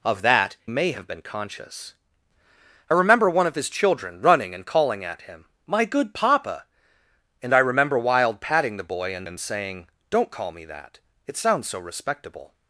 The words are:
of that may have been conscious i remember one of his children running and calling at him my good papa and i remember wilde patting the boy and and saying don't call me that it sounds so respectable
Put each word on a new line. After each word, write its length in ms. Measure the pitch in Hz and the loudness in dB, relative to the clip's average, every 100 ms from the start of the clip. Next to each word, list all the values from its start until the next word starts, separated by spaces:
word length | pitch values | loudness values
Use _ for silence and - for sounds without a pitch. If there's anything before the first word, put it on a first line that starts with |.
of 180 | 110 98 | 0 2
that 340 | 110 123 95 - - | 4 6 4 -4 -6
may 240 | 123 180 | -2 -2
have 140 | 110 92 | -4 -10
been 160 | 85 | -12
conscious 720 | - 107 101 - - - - _ _ _ _ _ _ _ _ _ _ | -10 -8 -8 -12 -14 -14 -16 _ _ _ _ _ _ _ _ _ _
i 40 | |
remember 380 | 170 185 240 202 | 2 6 6 6
one 160 | 170 175 | 4 2
of 80 | |
his 160 | 151 - | 0 -6
children 500 | - 202 151 92 87 | 0 2 2 -4 0
running 340 | 139 165 92 | 4 4 2
and 120 | 92 95 | -10 -2
calling 380 | 160 143 101 | 0 0 -2
at 180 | 90 87 | -8 -10
him 240 | - 82 _ _ - | -14 -20 _ _ -4
my 180 | 208 | -2
good 300 | 233 285 226 | 0 0 -2
papa 520 | - 226 285 104 85 - _ _ _ _ _ _ _ | 0 2 2 0 -10 -12 _ _ _ _ _ _ _
and 120 | 123 | 2
i 60 | 131 | 4
remember 380 | 131 131 143 135 | 4 2 2 0
wilde 420 | 120 127 120 104 | 2 2 2 -2
patting 360 | - 156 139 101 | 0 0 0 -6
the 80 | |
boy 300 | 87 90 92 | -8 -6 -4
and 140 | 92 | -6
and 140 | 90 87 | -10 -10
saying 500 | - 104 98 92 87 _ _ | -8 -6 -8 -12 -16 _ _
don't 200 | 226 240 | 0 0
call 220 | - 92 | -4 -8
me 120 | 82 | -8
that 340 | 80 76 - - _ _ - | -14 -14 -16 -20 _ _ -12
it 100 | 147 | -2
sounds 320 | 226 196 107 | 0 0 -2
so 100 | 98 | -8
respectable 720 | 87 - - 143 101 76 71 _ | -10 -8 -6 -8 -10 -18 -20 _